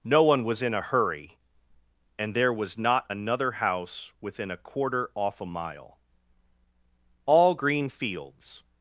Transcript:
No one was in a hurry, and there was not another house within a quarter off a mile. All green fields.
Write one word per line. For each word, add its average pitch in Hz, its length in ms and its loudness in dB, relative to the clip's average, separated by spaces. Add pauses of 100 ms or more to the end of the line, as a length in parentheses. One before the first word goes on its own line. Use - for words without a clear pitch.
No 147 200 4
one 143 200 6
was 113 200 0
in 117 100 0
a 101 80 0
hurry, 87 560 -2 (800)
and 107 180 -6
there 123 160 2
was 107 260 -4
not 120 300 2
another 117 440 -2
house 92 680 -4
within 101 300 -8
a 90 60 -8
quarter 127 600 -4
off 101 240 -4
a 98 60 -8
mile. 82 520 -10 (1300)
All 170 300 6
green 143 340 -2
fields. - 760 -10 (180)